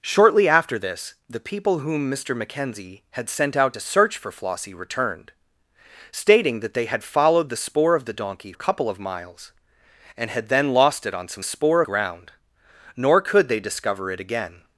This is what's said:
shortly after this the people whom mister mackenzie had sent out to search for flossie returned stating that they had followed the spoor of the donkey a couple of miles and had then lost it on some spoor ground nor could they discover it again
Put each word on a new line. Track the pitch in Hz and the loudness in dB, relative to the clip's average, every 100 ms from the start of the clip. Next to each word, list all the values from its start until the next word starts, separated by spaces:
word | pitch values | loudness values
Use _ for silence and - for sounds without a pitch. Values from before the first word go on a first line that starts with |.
shortly | - - 220 214 180 | 0 6 6 6 4
after | 160 160 113 | 4 2 -6
this | 95 87 - _ _ | -6 -8 -12 _ _
the | 117 | -12
people | - 202 202 175 | -10 -4 -2 -2
whom | 143 151 135 | -2 -4 -4
mister | 135 - | -6 -6
mackenzie | 120 107 143 139 101 92 95 _ | -6 -6 -6 -8 -8 -16 -20 _
had | - 117 | -12 -8
sent | - 143 | -2 0
out | 139 135 | 2 0
to | 110 | 0
search | - 196 220 - | 0 4 4 0
for | 104 | -12
flossie | - 92 90 - | -8 -6 -6 -10
returned | 90 90 - 123 85 - _ _ _ _ _ _ - - | -14 -8 -4 -4 -6 -14 _ _ _ _ _ _ -20 -16
stating | - - 220 165 113 | -2 6 6 6 -2
that | 110 | -4
they | - 113 | -4 -2
had | 120 | -4
followed | - 151 156 165 147 | -2 2 4 4 0
the | - | -6
spoor | - 147 160 165 | -2 0 2 2
of | 117 | -2
the | |
donkey | 107 101 95 101 | -8 -8 -10 -16
a | 90 | -4
couple | - 190 117 | -4 -2 -4
of | 95 | -4
miles | 98 90 90 87 - _ _ _ _ _ - - | -8 -8 -12 -18 -20 _ _ _ _ _ -20 -8
and | 117 | -6
had | 123 110 | -6 0
then | 131 143 | 0 2
lost | 127 139 - 107 | 4 4 2 -8
it | |
on | 90 90 | -8 -10
some | - | -10
spoor | - - 151 170 | -10 -2 2 2
ground | 156 101 98 85 85 _ _ _ _ _ - - | 0 -2 -4 -6 -20 _ _ _ _ _ -20 -2
nor | 135 180 | 4 4
could | 190 208 143 | 6 2 4
they | 110 | -2
discover | 101 - 107 98 95 | -4 -4 -4 -4 -6
it | 92 | -8
again | 95 117 87 87 _ | -6 -6 -6 -12 _